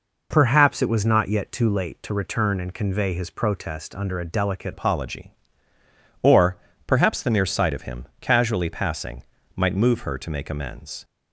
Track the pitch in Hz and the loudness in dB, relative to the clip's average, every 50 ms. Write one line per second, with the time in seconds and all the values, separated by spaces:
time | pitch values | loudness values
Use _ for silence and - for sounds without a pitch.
0 | _ _ _ _ _ _ - 156 139 113 131 151 147 139 - - 135 92 113 110 | _ _ _ _ _ _ 2 4 4 6 6 6 6 4 4 0 0 0 2 2
1 | 101 113 113 110 101 - 107 104 - _ - - 117 110 101 98 92 82 - _ | 2 4 4 2 2 2 -2 -2 -2 _ -2 0 0 2 2 0 -2 -4 -8 _
2 | - - 107 101 92 - - 117 110 104 98 95 90 90 - - 107 98 95 104 | -8 -4 -4 -4 -4 -2 -2 0 0 0 0 -2 -4 -6 -4 -2 -2 -2 0 0
3 | 101 95 87 87 90 - _ - - 107 101 - - 82 78 80 - - - 95 | -2 -2 -2 -4 -6 -6 _ -2 0 0 0 -2 -4 -8 -8 -8 -10 -12 -8 -6
4 | 101 95 92 87 87 82 - 107 101 101 95 - - 95 - - - 107 90 76 | -4 -4 -4 -4 -6 -2 -2 0 0 0 -2 -4 -6 -10 -10 -2 -2 -2 0 0
5 | 65 60 - - - - _ _ _ _ _ _ _ _ _ _ _ _ _ _ | -4 -6 -8 -14 -14 -18 _ _ _ _ _ _ _ _ _ _ _ _ _ _
6 | _ _ _ _ - 135 135 101 90 90 90 - _ _ _ _ _ - 135 127 | _ _ _ _ 4 6 8 8 6 4 2 -4 _ _ _ _ _ 0 2 2
7 | 165 220 - - - 120 113 101 95 - - - 95 82 71 69 - - 62 60 | 2 2 0 -2 -2 0 2 2 2 0 0 0 0 0 0 -4 -6 -8 -10 -10
8 | 65 - _ _ - - 123 120 123 110 110 90 87 82 - - 104 85 80 - | -12 -14 _ _ 0 2 2 2 2 0 0 -2 -2 -4 -4 -4 -4 -4 -4 -4
9 | - 60 58 67 - _ _ _ _ _ _ - 92 92 90 95 113 123 120 - | -8 -10 -12 -12 -16 _ _ _ _ _ _ 0 0 0 2 2 4 4 2 2
10 | - 76 69 65 - 82 78 73 69 - 76 73 73 60 53 55 71 - - - | -2 -6 -6 -6 -6 -6 -6 -6 -4 -6 -6 -6 -6 -8 -10 -12 -14 -14 -16 -16
11 | - _ _ _ _ _ | -16 _ _ _ _ _